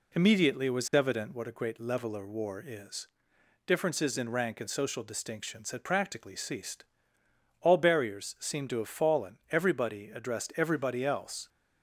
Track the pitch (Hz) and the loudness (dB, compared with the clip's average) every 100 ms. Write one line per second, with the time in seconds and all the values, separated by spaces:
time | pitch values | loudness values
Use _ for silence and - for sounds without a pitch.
0 | _ 170 190 208 151 131 131 123 123 143 | _ 4 6 8 6 4 0 0 4 4
1 | 135 113 104 117 113 113 117 113 117 123 | 4 0 -4 -8 -8 -4 -6 -4 -4 -2
2 | 117 104 98 110 107 95 160 107 101 - | -2 -6 -6 -6 -6 -6 -10 -14 -10 -12
3 | - _ _ _ _ _ - 180 175 - | -12 _ _ _ _ _ 0 2 2 0
4 | 147 120 117 123 117 107 110 - 139 - | -2 -2 -2 0 -2 -4 -6 -2 -2 -4
5 | 107 107 - 110 - 113 110 123 - 190 | -8 -8 -8 -8 -10 -10 -10 -10 0 0
6 | 190 - - 95 - 123 - - - _ | 0 -8 -12 -12 -6 -8 -8 -14 -18 _
7 | _ _ _ _ _ _ 165 175 170 165 | _ _ _ _ _ _ 6 8 8 4
8 | 117 101 - - - 151 135 120 104 - | 0 -4 -12 -10 -6 -6 -2 -4 -4 2
9 | 156 151 95 - _ 160 185 135 117 107 | 4 4 0 -14 _ 2 2 2 -2 -4
10 | 104 127 123 110 - - 160 151 127 123 | -12 -10 -4 -4 -4 -2 0 2 0 0
11 | 135 117 - - - _ _ _ | -2 -2 -6 -12 -14 _ _ _